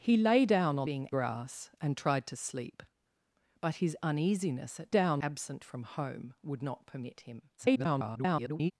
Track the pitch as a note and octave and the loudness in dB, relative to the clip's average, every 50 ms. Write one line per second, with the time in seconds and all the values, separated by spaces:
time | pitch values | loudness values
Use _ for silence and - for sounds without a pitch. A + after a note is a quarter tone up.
0 | - - A#3 A3 A3 A3 A#3 C4 C4+ G#3 G#3+ F#3 F3+ D#3 C#3+ C#3 C3+ D3+ C#3+ C3+ | 4 4 4 6 6 6 6 6 6 6 6 6 6 4 2 0 -2 -2 -2 -4
1 | C3+ - - C3+ B2 A#2+ A2+ A#2 A#2+ C3+ - - - - _ _ D#3+ D3 C#3 - | -4 -2 -2 0 0 0 -2 -4 -8 -10 -12 -14 -16 -16 _ _ -2 -2 -2 2
2 | - D#3 C#3 C3+ - - C#3+ - - - - C3 A#2+ - _ - - _ _ _ | 2 2 2 2 0 -4 -12 -10 -10 -8 -8 -8 -8 -8 _ -18 -20 _ _ _
3 | _ _ _ _ _ _ _ _ _ _ _ _ - E3 D#3 - F#3 E3 D3+ - | _ _ _ _ _ _ _ _ _ _ _ _ -4 -4 0 0 -2 -2 -2 -2
4 | - D#3+ D3 D3 D#3 F#3 G#3 F#3 F#3+ E3+ B2+ C3 C#3+ - - - E3 _ - G#3 | -2 -2 0 2 2 2 0 0 -2 -2 -4 -4 -8 -10 -12 -14 -6 _ 2 4
5 | F#3 F3 D3+ C#3+ C#3+ D3 D3 - - - C#3 - - - - B2+ A#2 - - - | 4 4 2 0 0 -4 -4 -6 -10 -10 -10 -12 -12 -12 -12 -12 -12 -8 -6 -6
6 | C#3+ C3 B2+ - - B2 C3+ _ - D#3 C#3 A#2+ C3+ C#3 B2 - _ - - C3+ | -6 -6 -6 -10 -12 -14 -16 _ -8 -8 -8 -6 -6 -8 -8 -8 _ -16 -12 -12
7 | A#2+ A#2+ - - - - A#2+ A2+ _ _ _ - - B3 C4 A#3+ - E3 D3 C3+ | -12 -12 -12 -16 -18 -16 -16 -16 _ _ _ 0 4 4 4 4 4 2 2 2
8 | - G#2+ A2+ A2+ B2+ F3+ E3+ D3+ A#2+ C#3 D3+ E3 D3+ F3 _ | 0 -4 -4 -2 0 0 0 0 -2 -4 -2 -2 -2 -2 _